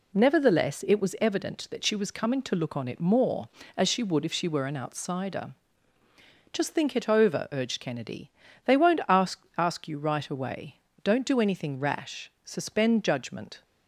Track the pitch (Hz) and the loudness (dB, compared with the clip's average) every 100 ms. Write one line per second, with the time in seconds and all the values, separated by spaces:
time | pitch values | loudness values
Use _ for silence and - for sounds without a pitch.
0 | _ 196 254 320 277 160 135 - - 208 | _ 4 4 6 4 4 2 -4 2 2
1 | 190 - 220 196 - - - - - 208 | 2 0 0 0 -6 -10 -12 -4 -4 -2
2 | 196 - 226 269 - 185 160 143 123 - | -4 -4 -2 -2 -2 -2 -2 -4 -6 -2
3 | 170 233 202 - 120 - - - 185 - | 2 4 2 -2 -8 -18 -12 -2 0 0
4 | 214 151 160 - 175 151 135 147 120 - | 0 0 0 -4 -2 -2 -2 -6 -8 -10
5 | - 180 196 - 117 131 _ _ _ _ | -6 -6 -6 -8 -10 -16 _ _ _ _
6 | _ _ - _ _ - 320 - 294 247 | _ _ -20 _ _ -4 -2 0 0 -2
7 | - 220 220 139 - 139 127 - - 120 | 2 4 4 2 -4 -6 -4 -6 -6 -8
8 | 110 - - _ - - - 269 339 311 | -8 -10 -12 _ -20 -6 2 6 6 4
9 | - 190 185 - _ - 175 - - 147 | 4 4 4 -4 _ -2 -2 -2 -10 -4
10 | 151 151 - 139 127 - 131 _ _ _ | -2 -2 -4 -6 -4 -6 -12 _ _ _
11 | - 240 262 262 208 180 151 131 143 - | 0 0 2 2 2 0 -4 -2 -2 -2
12 | - - - _ - - - - 226 226 | -6 -16 -16 _ -12 -10 -4 2 4 4
13 | 185 143 - 117 107 - _ _ | 2 -2 -4 -12 -14 -18 _ _